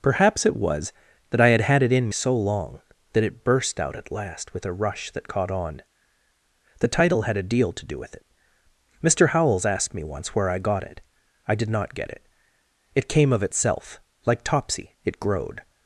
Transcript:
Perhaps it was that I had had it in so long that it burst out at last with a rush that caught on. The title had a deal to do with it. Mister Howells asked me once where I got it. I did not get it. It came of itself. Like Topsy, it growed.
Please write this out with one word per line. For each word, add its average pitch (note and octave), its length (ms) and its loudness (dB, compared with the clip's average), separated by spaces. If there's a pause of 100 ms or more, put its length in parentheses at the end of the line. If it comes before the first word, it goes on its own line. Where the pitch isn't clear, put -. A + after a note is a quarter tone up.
Perhaps F#3+ 440 2
it - 100 4
was D2+ 360 -2 (380)
that A#2+ 120 2
I A#2+ 80 8
had A2+ 120 6
had C#3 220 4
it B2 80 2
in B2 180 2
so B2+ 260 0
long G2+ 460 -2 (320)
that A2 100 4
it - 200 -4
burst B2+ 360 0
out C#2+ 160 -4
at - 160 -12
last F#2+ 420 -8
with - 120 -8
a F#2 60 -4
rush G2 400 -4
that - 160 -10
caught F#2+ 240 -2
on. E2 300 -4 (960)
The - 80 2
title E3 360 2
had G#2 140 -2
a F#2+ 60 -2
deal G#2+ 300 0
to - 120 -14
do C#2+ 120 -8
with A#1 160 -12
it. - 120 -20 (760)
Mister D#3+ 260 4
Howells C3+ 380 2
asked G2 280 -2
me D#2+ 100 -8
once D2 300 -12
where F#2+ 160 0
I F#2 100 -2
got G2+ 240 -2
it. - 180 -16 (440)
I G#2+ 100 0
did A2 140 -2
not G#2+ 240 -4
get - 160 -8
it. - 160 -16 (680)
It - 140 0
came C#3+ 240 4
of G2+ 100 0
itself. - 560 -2 (260)
Like A#2+ 180 0
Topsy, - 600 -4
it - 160 -4
growed. G2 420 -4 (240)